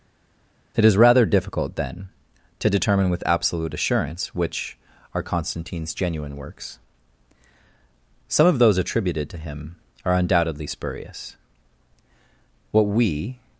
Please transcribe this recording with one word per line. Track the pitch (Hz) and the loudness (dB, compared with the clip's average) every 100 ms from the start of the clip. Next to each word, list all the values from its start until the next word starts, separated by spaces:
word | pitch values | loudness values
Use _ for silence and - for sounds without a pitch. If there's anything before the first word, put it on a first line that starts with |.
| _ _ _ _ _ _ _ - | _ _ _ _ _ _ _ 4
It | |
is | 107 98 | 4 8
rather | 120 113 95 | 6 6 4
difficult, | 95 - - 71 - | 2 0 -4 -4 -4
then, | 69 - 95 _ _ _ _ _ | -6 -6 -14 _ _ _ _ _
to | 107 | 0
determine | 95 104 98 95 | 0 2 2 2
with | 87 - | 0 0
absolute | 87 - 85 82 | 0 0 -2 -4
assurance | 67 - 120 73 85 - 90 | -4 -2 0 -2 -6 -8 -2
which | 82 - - - _ _ _ | -2 -4 -12 -16 _ _ _
are | 90 | -6
Constantine's | 82 87 80 85 80 85 78 | -2 -2 -2 -8 -6 -6 -6
genuine | - 90 80 73 71 | -4 -4 -2 -6 -8
works. | 71 - - - _ _ _ _ _ _ _ _ _ _ _ _ _ _ _ | -12 -12 -16 -18 _ _ _ _ _ _ _ _ _ _ _ _ _ _ _
Some | - 170 | 2 2
of | 139 | 6
those | 117 92 | 4 4
attributed | 87 - 92 78 73 | 0 -2 -2 -2 -6
to | 80 | -8
him | 78 73 78 85 _ _ | -8 -8 -10 -14 _ _
are | 92 | 0
undoubtedly | 90 90 90 80 76 76 | 0 4 2 2 -4 -10
spurious. | - 71 64 - - - - _ _ _ _ _ _ _ _ _ _ _ _ _ | -8 -8 -8 -12 -14 -18 -20 _ _ _ _ _ _ _ _ _ _ _ _ _
What | 110 | 2
we | 104 104 110 76 101 127 _ | 2 2 2 0 -4 -10 _